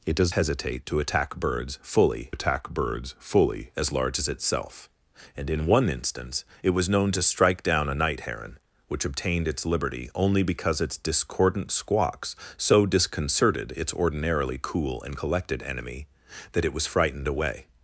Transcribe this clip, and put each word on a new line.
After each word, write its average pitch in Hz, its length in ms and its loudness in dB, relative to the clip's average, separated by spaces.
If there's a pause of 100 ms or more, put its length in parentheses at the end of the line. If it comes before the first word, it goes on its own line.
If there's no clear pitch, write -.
It 80 120 0
does 87 180 2
hesitate 73 560 -2
to 76 120 0
attack 73 380 -2
birds 64 460 -4
fully 62 500 2
attack - 400 -2
birds 62 480 -4
fully 58 560 2
as 69 160 -2
large 65 280 -2
as 71 80 -2
itself - 640 -4 (460)
and 71 140 -6
in 78 160 0
one 101 240 4
instance 64 560 -6 (160)
it - 80 2
was 90 200 2
known 101 220 4
to 92 120 0
strike - 400 2
down 76 260 2
a 69 60 -2
night 76 260 0
heron, 57 380 -10 (280)
which 76 160 -6
obtained 82 440 -2
its - 180 -4
liberty 69 480 -2
only 98 300 4
because 85 360 0
its 80 180 -2
discordant - 760 0
squawks - 640 -2 (200)
so 104 300 6
disconcerted 87 880 0
its 78 220 -4
ordinarily 76 680 0
cool 67 400 -2
and 69 160 -8
collected 73 480 -2
enemy 62 460 -8 (420)
that 82 140 0
it 71 80 0
was 76 120 -4
frightened 71 440 0
away. 71 380 -2 (160)